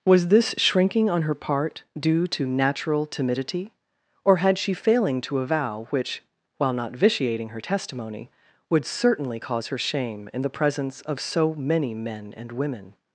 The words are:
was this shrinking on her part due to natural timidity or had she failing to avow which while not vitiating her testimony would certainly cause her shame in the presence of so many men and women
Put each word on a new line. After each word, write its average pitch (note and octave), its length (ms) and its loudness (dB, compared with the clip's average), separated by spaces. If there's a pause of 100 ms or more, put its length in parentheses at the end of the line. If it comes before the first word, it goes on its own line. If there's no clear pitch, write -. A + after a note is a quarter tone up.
was F3+ 260 6
this A3 280 6
shrinking G3 540 2
on E3+ 120 2
her D3+ 120 0
part D3 480 -2 (160)
due D#3+ 280 2
to C#3 200 -2
natural C#3 580 0
timidity C3+ 680 -4 (540)
or F#3+ 120 8
had F#3+ 200 2
she - 160 -2
failing F3+ 480 2
to C#3 160 -4
avow B2+ 540 -2
which - 320 -2 (320)
while C3+ 160 2
not A#2+ 240 -4
vitiating A#2+ 540 2
her A2+ 100 -8
testimony A2+ 720 -6 (400)
would D#3 160 2
certainly C3+ 540 0
cause A#2 300 -4
her C3 100 -6
shame A2+ 560 -4
in B2+ 80 -4
the C3+ 80 -2
presence C#3 520 -2
of C#3+ 160 -6
so D#3+ 360 0
many D3 400 -2
men A2 420 -8
and A#2+ 160 -12
women A#2 440 -6 (180)